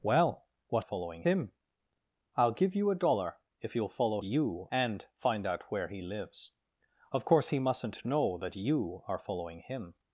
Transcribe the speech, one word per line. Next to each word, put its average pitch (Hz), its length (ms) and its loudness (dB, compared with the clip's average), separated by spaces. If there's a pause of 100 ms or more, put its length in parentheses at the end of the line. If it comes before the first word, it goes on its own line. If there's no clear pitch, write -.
"Well, 135 460 2 (200)
what 113 180 0
following 85 420 -6
him?" 170 280 2 (840)
"I'll 120 160 6
give 185 220 2
you 202 160 2
a 196 40 2
dollar 117 440 2 (220)
if - 140 -8
you'll 110 140 0
follow 110 340 0
you, 101 480 -2
and 123 360 -2 (100)
find 107 300 0
out 87 240 -4
where 95 180 -2
he 95 140 -8
lives. 92 500 -8 (600)
Of 135 120 0
course 156 260 4
he 143 100 2
mustn't 127 460 -2
know 123 320 0
that 92 180 -6
you 98 520 -2
are 95 100 -2
following 85 420 -6
him." 113 340 -10 (200)